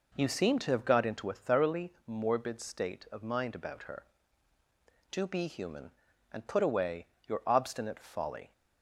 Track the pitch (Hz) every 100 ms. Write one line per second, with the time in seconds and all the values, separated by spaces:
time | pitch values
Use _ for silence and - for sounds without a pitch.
0 | _ - 135 - 208 269 - 120 120 120
1 | 117 107 98 95 - 127 156 170 175 _
2 | - 110 110 117 117 113 - - 92 98
3 | - 107 110 120 127 90 - 139 - -
4 | _ _ _ _ _ _ _ _ _ _
5 | _ - 190 180 170 - 90 73 65 _
6 | _ _ _ 107 - 202 185 107 87 85
7 | - _ - 110 - 127 127 - 107 -
8 | - - 76 60 - _ _ _